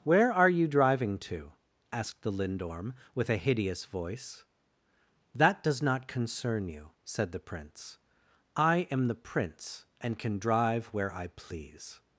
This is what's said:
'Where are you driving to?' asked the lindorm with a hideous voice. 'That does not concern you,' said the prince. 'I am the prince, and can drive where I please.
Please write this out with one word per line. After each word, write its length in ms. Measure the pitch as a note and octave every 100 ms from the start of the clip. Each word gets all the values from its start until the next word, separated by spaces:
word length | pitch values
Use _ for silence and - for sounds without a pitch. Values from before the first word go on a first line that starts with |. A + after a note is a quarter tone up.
'Where 300 | D3 F#3 A#3+
are 160 | F#3 F3+
you 180 | F3 E3
driving 520 | C#3+ C3 C3+ A2+ G2
to?' 320 | - F2 D2 _ _ _ _
asked 300 | A#2+ A2 -
the 80 | A2
lindorm 640 | G2 F#2+ F#2+ F2 E2 G#2+ B2+ -
with 160 | B2+ A#2+
a 80 | G#2+
hideous 480 | F#2 A#2 F#2+ F2+
voice. 600 | - F#2+ E2+ A#2 - - _ _ _ _ _ _ _ _ _
'That 260 | A#2+ D#3+ G3
does 220 | D#3 B2+
not 240 | D3 C3 C3
concern 600 | B2+ A#2 - A#2+ A2+ F#2
you,' 260 | D2+ D2+ _
said 280 | - - F#2+
the 80 | E2+
prince. 580 | - F2 D2+ - - - _ _ _ _ _ -
'I 320 | D#3 F3 F3
am 180 | C3 B2
the 120 | A2
prince, 640 | - D#3 F#2 - - - _ _
and 180 | A#2+ A2
can 200 | A2+ G2+
drive 480 | A2+ A2+ A#2 A#2 A2
where 260 | G#2+ G2
I 140 | F2+ F2
please. 720 | - - E2 C#2+ D#2 - - _